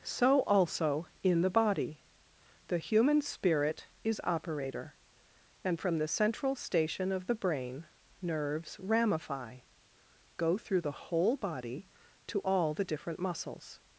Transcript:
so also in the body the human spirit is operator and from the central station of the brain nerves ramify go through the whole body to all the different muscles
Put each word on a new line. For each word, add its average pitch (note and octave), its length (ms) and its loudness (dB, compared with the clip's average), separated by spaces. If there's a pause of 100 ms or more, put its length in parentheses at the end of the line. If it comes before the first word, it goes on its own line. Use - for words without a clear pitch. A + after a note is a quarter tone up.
so C4 380 4
also E3+ 680 2 (140)
in F3 200 4
the F#3 100 2
body F#3 500 0 (680)
the F3 100 2
human B3+ 420 4
spirit D#3 640 0 (180)
is A3 200 0
operator C#3+ 720 -4 (680)
and E3+ 160 0
from E3 180 0
the D#3 100 0
central A3+ 480 0
station F3+ 560 0
of F#3 160 -2
the A#3+ 80 2
brain C3+ 500 -2 (340)
nerves D#3 600 -4
ramify D#3+ 800 -2 (800)
go E3+ 200 2
through F#3 240 0
the - 280 -6
whole F#3 260 2
body D3+ 540 -6 (380)
to - 120 -2
all F3+ 340 2
the F3+ 120 -2
different D#3+ 340 -6
muscles - 600 -6 (180)